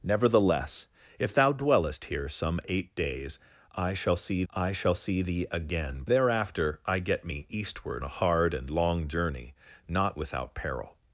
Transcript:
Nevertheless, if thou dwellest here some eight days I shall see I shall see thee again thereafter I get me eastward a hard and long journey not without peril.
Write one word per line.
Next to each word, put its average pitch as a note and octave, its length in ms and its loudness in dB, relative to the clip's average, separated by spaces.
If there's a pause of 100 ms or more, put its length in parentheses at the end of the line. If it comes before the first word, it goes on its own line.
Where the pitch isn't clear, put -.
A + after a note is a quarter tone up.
Nevertheless, G2+ 840 4 (320)
if A2+ 140 -2
thou C#3 180 6
dwellest B2 540 2
here C#2+ 220 -4
some E2 400 0
eight F#2 280 -4
days C2+ 440 -4 (340)
I F#2 200 -2
shall G2 240 2
see F#2 340 0
I F#2 200 -2
shall F2+ 240 2
see F#2 260 0
thee F2 300 -2
again D2+ 540 -4
thereafter A2+ 840 0
I F#2+ 140 0
get F2+ 240 -2
me D2 240 -8
eastward F#2 560 -6
a C#2+ 40 -6
hard E2+ 460 2
and C2+ 160 -6
long E2+ 380 0
journey D2 460 -4 (340)
not F#2+ 280 0
without C#2 380 -6
peril. C2+ 420 -6 (180)